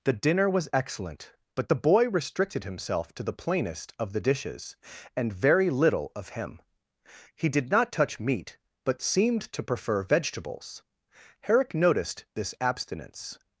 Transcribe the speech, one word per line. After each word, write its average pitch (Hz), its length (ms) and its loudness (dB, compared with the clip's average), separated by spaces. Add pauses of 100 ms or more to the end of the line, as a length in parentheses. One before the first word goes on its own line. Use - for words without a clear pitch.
The 135 100 2
dinner 170 360 2
was 185 240 0
excellent 98 600 -4 (220)
but 123 140 -4
the 156 60 4
boy 208 340 6
restricted 185 540 -2
himself 90 500 -4
to - 100 -8
the 104 100 -2
plainest - 680 -4
of 101 140 -4
the 104 80 0
dishes 120 540 -2 (400)
and 117 160 0
very 151 380 4
little 127 460 2
of 101 140 -12
him. 101 320 -10 (720)
He 160 140 0
did 131 200 0
not 226 220 2
touch - 280 0
meat 113 380 -4 (260)
but - 180 -2
seemed 226 420 0 (100)
to - 80 -4
prefer 107 420 -2
vegetables. - 800 -4 (580)
Herrick 254 340 2
noticed 156 500 2 (100)
this 104 240 -4
abstinence. - 760 -6 (240)